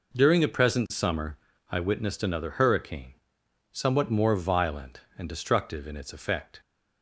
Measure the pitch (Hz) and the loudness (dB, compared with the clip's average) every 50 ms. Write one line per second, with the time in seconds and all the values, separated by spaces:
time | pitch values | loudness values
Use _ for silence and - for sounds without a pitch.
0 | _ _ - 123 135 151 170 175 156 - - - 127 120 - 123 113 - - - | _ _ 2 4 6 6 6 4 2 2 4 4 4 4 4 0 -2 -2 -2 -2
1 | - 92 82 78 78 76 73 _ _ _ _ _ _ _ - 90 87 95 107 - | 0 0 0 0 -4 -6 -8 _ _ _ _ _ _ _ -4 -2 0 0 -2 0
2 | 110 104 - - - 95 85 80 78 78 - - 131 127 107 85 - - 82 71 | -2 -4 -4 -2 -4 -2 -2 -2 -4 -6 0 2 4 4 4 2 -2 -6 -12 -12
3 | 65 64 - _ _ _ _ _ _ _ _ _ _ _ _ - - 131 131 139 | -12 -14 -20 _ _ _ _ _ _ _ _ _ _ _ _ -2 0 2 2 2
4 | 143 - 113 104 107 113 110 95 85 92 92 87 90 80 76 73 67 67 - - | 2 2 0 2 2 2 2 0 0 0 2 2 2 0 -2 -6 -12 -14 -18 -20
5 | _ _ _ - 90 82 85 - - - 123 104 - - - 76 71 76 76 73 | _ _ _ -10 -10 -8 -8 -10 -2 0 0 0 0 -4 -10 -10 -8 -10 -10 -10
6 | 71 - - 71 - - 95 78 - _ - - _ _ _ _ _ _ _ _ | -10 -12 -14 -10 -4 -4 -4 -4 -4 _ -20 -20 _ _ _ _ _ _ _ _